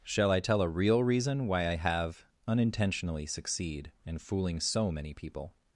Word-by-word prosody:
Shall 100 Hz, -2 st, +2 dB
I 95 Hz, -, +4 dB
tell 105 Hz, +2 st, +2 dB
a 90 Hz, -, +2 dB
real 100 Hz, +8 st, +3 dB
reason 125 Hz, +1 st, +1 dB
why 90 Hz, -3 st, +1 dB
I 85 Hz, -, 0 dB
have 85 Hz, 0 st, -2 dB, 0.2 s
unintentionally 105 Hz, -9 st, 0 dB
succeed 75 Hz, 0 st, -5 dB
in 80 Hz, 0 st, -7 dB
fooling 90 Hz, -1 st, -3 dB
so 105 Hz, +5 st, +1 dB
many 75 Hz, -1 st, -8 dB
people? -, -, -12 dB
90 Hz, 165 wpm, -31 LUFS, 80-110 Hz, 0.2 s, I